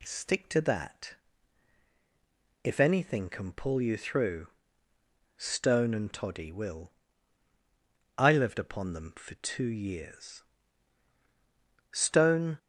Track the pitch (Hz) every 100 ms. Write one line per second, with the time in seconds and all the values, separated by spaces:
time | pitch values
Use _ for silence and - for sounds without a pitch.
0 | - - - 190 - 160 156 98 73 _
1 | - - _ _ _ _ _ _ _ _
2 | _ _ _ _ _ _ 123 - 143 185
3 | - 113 92 - 95 - 135 135 120 107
4 | - 143 110 82 80 _ _ _ _ _
5 | _ _ _ _ - - 135 120 120 107
6 | 104 - 101 90 80 90 104 80 87 _
7 | _ _ _ _ _ _ _ _ _ _
8 | _ - 135 151 120 - 95 - 95 82
9 | 80 - - - - - 123 110 101 87
10 | 78 - - - _ _ _ _ _ _
11 | _ _ _ _ _ _ _ _ _ -
12 | - 160 160 165 165 151